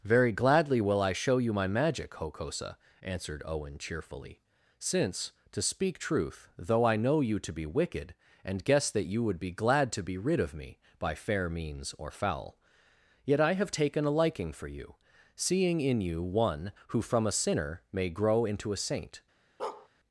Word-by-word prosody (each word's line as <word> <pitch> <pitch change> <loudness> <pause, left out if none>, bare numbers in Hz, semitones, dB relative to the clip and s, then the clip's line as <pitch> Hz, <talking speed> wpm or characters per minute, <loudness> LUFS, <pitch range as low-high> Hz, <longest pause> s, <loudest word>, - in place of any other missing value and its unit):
"Very 120 +3 +6
gladly 130 +3 +5
will 100 -1 +3
I 95 -1 +2
show 125 +8 +2
you 120 -3 +1
my 100 -2 +1
magic, 145 +12 0
Hokosa," - - -7 0.3
answered 90 -5 -7
Owen 75 -2 -7
cheerfully, - - -10 0.4
"since, - - 0 0.2
to - - -4
speak 190 -1 0
truth, - - -2
though 115 +7 +3
I 115 -1 +5
know 135 +8 +3
you 110 -6 +1
to - - -8
be 80 -1 -7
wicked, 75 - -2 0.3
and 95 0 -5
guess 145 +1 +5
that 105 -4 -1
you 110 +6 -2
would 100 -7 -1
be 95 -1 -5
glad 120 +7 +3
to 105 - -3
be 95 +2 -6
rid 95 - +1
of - - -1
me - - -14 0.2
by - - -2
fair 95 -6 -2
means 75 -5 -7
or - - -8
foul; - - -4 0.7
yet 145 +2 +4
I 155 +2 +6
have 200 +1 -1
taken 150 0 +1
a 145 - +3
liking 155 - +1
for 70 +1 -11
you, 70 0 -13 0.4
seeing 175 -2 +2
in 135 -4 +2
you 85 -3 -3
one 95 -2 0 0.2
who 120 - +1
from 110 +1 +1
a 100 - 0
sinner 80 +6 0
may 95 -1 -1
grow 110 +6 +3
into 105 0 -3
a 100 - -2
saint. - - -4
105 Hz, 180 wpm, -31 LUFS, 90-135 Hz, 0.7 s, Very